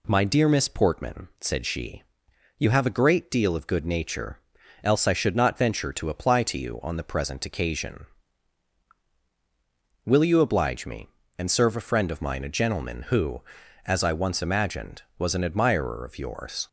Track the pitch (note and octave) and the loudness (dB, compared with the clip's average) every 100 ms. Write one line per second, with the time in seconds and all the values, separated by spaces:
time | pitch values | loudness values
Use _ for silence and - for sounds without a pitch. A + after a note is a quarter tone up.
0 | - G2+ G2+ C3+ D#3 C#3+ - - F#2+ D#2 | 2 2 4 4 6 4 2 2 2 2
1 | A#1 - F#2 _ - C2 A#1+ - A1+ - | -8 -12 -16 _ -6 -4 -4 -6 -8 -12
2 | _ _ _ _ _ _ B2+ C3 B2 G#2+ | _ _ _ _ _ _ 2 4 2 4
3 | C#3 F3+ - B2 G2+ E2 - F2+ D#2 E2+ | 4 4 0 2 2 0 0 -2 0 -2
4 | D#2+ - A1+ - _ _ - - G#2 G#2+ | -2 -8 -10 -14 _ _ -20 -6 0 2
5 | - F2+ G#2+ F#2+ B2 - A#2+ G#2 C#2 - | 2 2 0 2 2 2 0 0 -6 -4
6 | D#2 - B2+ B2 A#2 C#2 A#1+ A#1 D#2 E2 | -6 -2 2 2 2 -4 -8 -8 -6 -6
7 | - D#2+ C#2 C2+ - - E2+ D#2 - - | -4 -4 -4 -6 -8 -4 -2 -2 -8 -12
8 | - _ _ _ _ _ _ _ _ _ | -20 _ _ _ _ _ _ _ _ _
9 | _ _ _ _ _ _ _ _ _ _ | _ _ _ _ _ _ _ _ _ _
10 | - C#3 E3+ E3 D3+ G2+ D2 A#1+ - A1 | 2 4 6 4 6 4 2 -2 -10 -12
11 | - _ _ - F2+ - A#2+ A2 - A2+ | -14 _ _ -8 -2 2 2 2 -2 0
12 | F#2 D#2 D2 C2+ C#2 - A2+ F#2+ B1 A#1+ | 0 -2 -4 -4 -6 -2 -2 -2 -6 -10
13 | - A#2+ D2+ A#1 - - - _ - A2+ | 0 0 0 -6 -14 -20 -20 _ -4 0
14 | F2 D#2+ F#2+ F2 E2+ G2+ G2+ C#2 G#1+ - | 0 0 -2 -2 -2 0 -2 -6 -10 -16
15 | _ _ F2+ F#2 F2 F#2 B2 F2+ B1 A1+ | _ _ -2 0 -2 0 2 2 -2 -6
16 | B1+ - B1+ - - - - | -10 -8 -10 -8 -10 -10 -10